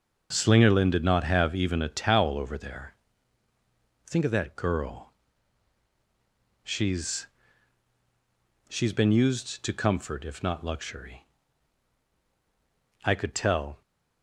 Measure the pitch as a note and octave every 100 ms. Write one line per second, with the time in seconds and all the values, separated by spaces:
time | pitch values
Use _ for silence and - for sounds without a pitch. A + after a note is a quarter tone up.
0 | _ _ _ - - A2 A2+ G2 F#2+ F2
1 | F2+ F2+ D#2 F2+ E2 F#2+ F#2 E2 D#2 -
2 | - A2 D#2+ C#2+ C#2 C#2+ C#2+ C#2+ C2+ _
3 | _ _ _ _ _ _ _ _ _ _
4 | - E3+ D3 G#2+ D2+ - F2 E2 C2+ A1+
5 | - _ _ _ _ _ _ _ _ _
6 | _ _ _ _ _ _ - - G#2 F2+
7 | E2 - - _ _ _ _ _ _ _
8 | _ _ _ _ _ _ _ - A#2+ F#2
9 | G#2+ A2 C3 B2 - - - - A2 G2
10 | - D2 D#2+ - F#2 D#2+ E2 D2+ - C#2
11 | C#2+ - _ _ _ _ _ _ _ _
12 | _ _ _ _ _ _ _ _ _ _
13 | - G2 F2+ - G#2 E2 D2 C#2+ _ _
14 | _ _